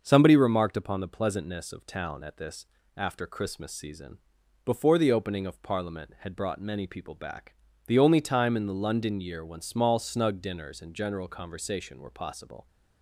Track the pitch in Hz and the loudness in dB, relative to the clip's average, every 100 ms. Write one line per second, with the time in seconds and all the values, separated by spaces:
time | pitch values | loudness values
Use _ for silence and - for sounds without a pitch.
0 | - 143 156 151 123 110 107 104 - 98 | 8 8 10 8 6 4 2 -2 -4 -4
1 | 90 - 110 98 82 87 - - - 95 | -6 -2 -2 -2 -6 -10 -10 -14 -10 -8
2 | 85 69 73 _ 80 - - _ _ - | -6 -8 -12 _ -12 -12 -20 _ _ -8
3 | 98 - - - 101 - 73 - 76 76 | -8 -6 -12 -6 -6 -6 -14 -12 -12 -14
4 | 69 - _ _ _ _ - 120 147 165 | -16 -18 _ _ _ _ -4 2 4 6
5 | 151 113 101 101 95 - - 95 87 80 | 6 4 2 -4 -4 -10 -4 -4 -4 -10
6 | 73 - 101 87 95 73 101 104 95 92 | -14 -12 -12 -6 -6 -4 -6 -6 -8 -12
7 | 87 80 73 - - _ _ _ - 120 | -14 -12 -12 -12 -16 _ _ _ 2 6
8 | 147 160 151 127 120 113 101 95 104 113 | 6 6 2 0 2 0 -2 -2 0 0
9 | 110 101 90 82 82 82 - 117 117 117 | -2 -4 -6 -10 -12 -14 -8 0 2 2
10 | - 120 110 95 95 87 73 - 82 82 | -2 0 0 -2 -8 -8 -10 -14 -14 -6
11 | 104 101 90 - 87 82 - 98 - 65 | -4 -4 -8 -10 -12 -10 -6 -6 -8 -16
12 | 69 - 80 - - - _ _ _ _ | -18 -10 -10 -10 -16 -18 _ _ _ _